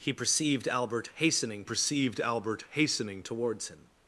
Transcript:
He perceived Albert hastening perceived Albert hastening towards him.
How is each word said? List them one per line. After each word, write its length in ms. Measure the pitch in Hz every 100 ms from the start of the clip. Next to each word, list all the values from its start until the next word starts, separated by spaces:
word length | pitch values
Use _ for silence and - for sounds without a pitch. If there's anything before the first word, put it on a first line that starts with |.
He 120 | -
perceived 540 | 131 120 - 156 135 -
Albert 440 | 123 120 117 - -
hastening 460 | 160 - 117 104
perceived 580 | 98 110 - 147 131 95
Albert 460 | 120 117 107 107 -
hastening 480 | 147 151 - 110 95
towards 460 | 90 117 120 107 -
him. 220 | 78 69 _